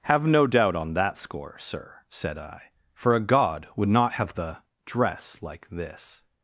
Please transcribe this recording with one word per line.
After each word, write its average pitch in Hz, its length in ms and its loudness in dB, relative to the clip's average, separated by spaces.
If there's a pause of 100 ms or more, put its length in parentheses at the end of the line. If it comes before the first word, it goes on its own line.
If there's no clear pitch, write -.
"Have 151 200 4
no 151 220 6
doubt 110 280 4
on 80 200 -4
that 92 200 0
score, - 440 -12
Sir," - 400 -12 (100)
said - 260 -6
I, 78 360 -14 (240)
"for 120 180 2
a 117 60 2
god 104 560 0
would 101 140 2
not 117 240 4
have 104 240 -4
a 80 260 -8 (220)
dress - 560 -4
like 76 280 -14
this. - 540 -12 (200)